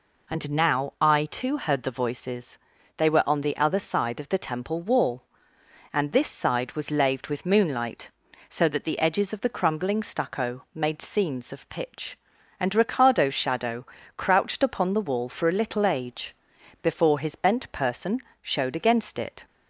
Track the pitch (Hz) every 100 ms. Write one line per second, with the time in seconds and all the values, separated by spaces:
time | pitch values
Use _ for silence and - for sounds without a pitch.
0 | _ _ _ 165 143 147 160 131 139 _
1 | 156 151 151 - 254 285 - 139 127 123
2 | 120 123 - 123 - - _ _ _ -
3 | 156 156 - 147 147 - 151 190 - 165
4 | 120 120 143 190 - 123 123 165 180 254
5 | 147 123 _ _ _ _ _ - - 147
6 | 143 220 302 - 147 120 127 156 143 147
7 | 139 135 - 147 180 208 175 127 117 -
8 | - _ _ - - - 160 143 - 147
9 | 160 160 202 202 247 - 165 156 185 214
10 | 208 - 135 - 123 127 - - 151 156
11 | - 208 175 127 - 139 - - - -
12 | - - _ _ _ _ 190 202 226 -
13 | 262 240 139 - 143 127 120 117 - -
14 | - - - 185 - - 269 - 180 202
15 | 180 123 123 - 165 190 220 208 208 143
16 | 123 - - _ _ _ - - 165 -
17 | 160 143 151 - 180 240 - - 131 -
18 | 175 247 - _ - - 131 160 220 233
19 | - - 110 - - _